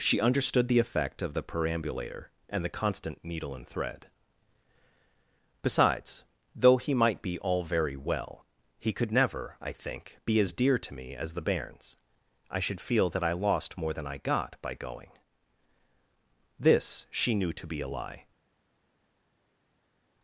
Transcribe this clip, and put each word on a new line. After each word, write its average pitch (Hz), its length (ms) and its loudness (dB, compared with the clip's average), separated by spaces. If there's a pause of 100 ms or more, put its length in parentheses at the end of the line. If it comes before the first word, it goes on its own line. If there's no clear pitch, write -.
She - 180 2
understood 123 480 2
the 120 120 4
effect - 420 -2
of 78 140 -4
the 78 80 -2
perambulator 76 880 -4 (180)
and 90 160 -4
the 85 100 -6
constant 101 480 -4
needle 78 300 -6
and 64 140 -12
thread." 65 400 -6 (1600)
Besides, 87 600 2 (320)
though 127 220 8
he 135 180 0
might 117 260 4
be 87 160 -2
all 92 240 0
very 80 340 0
well, 71 520 -6 (320)
he 113 140 -2
could 113 180 -2
never, 110 500 0
I 71 100 -6
think, - 540 -10
be 107 140 4
as 98 140 2
dear 127 260 2
to - 160 -8
me 64 200 -10
as 76 200 -6
the 87 60 -4
bairns. 80 560 -4 (520)
I - 100 -2
should 95 220 -4
feel 101 300 2
that 85 120 -2
I 85 100 2
lost 90 440 -2
more 80 160 -2
than 76 140 -6
I 71 100 -8
got 92 420 -4
by 65 140 -6
going." - 380 -12 (1500)
This - 540 4
she - 240 0
knew 92 180 0
to - 140 -8
be 76 120 -4
a 69 80 -4
lie 57 380 -8 (2000)